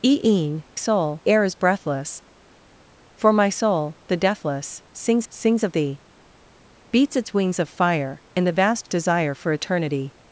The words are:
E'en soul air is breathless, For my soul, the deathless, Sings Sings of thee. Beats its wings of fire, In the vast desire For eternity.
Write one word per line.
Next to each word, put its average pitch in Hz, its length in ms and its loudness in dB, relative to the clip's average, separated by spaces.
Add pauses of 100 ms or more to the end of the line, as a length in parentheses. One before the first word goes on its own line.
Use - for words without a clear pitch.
E'en 185 600 2 (120)
soul 165 540 -2
air 214 160 4
is 190 100 -2
breathless, 156 640 -2 (920)
For 220 160 4
my 208 180 4
soul, 170 480 -2 (120)
the 180 80 0
deathless, 165 720 -4
Sings 226 360 -2
Sings 226 360 0
of 196 120 -2
thee. 143 280 -2 (880)
Beats 277 280 2
its 240 160 -4
wings 190 260 0
of 160 100 -2
fire, 151 540 -2 (100)
In 180 120 0
the 175 80 0
vast 196 360 0
desire 170 460 0
For - 160 -4
eternity. 147 640 -2 (160)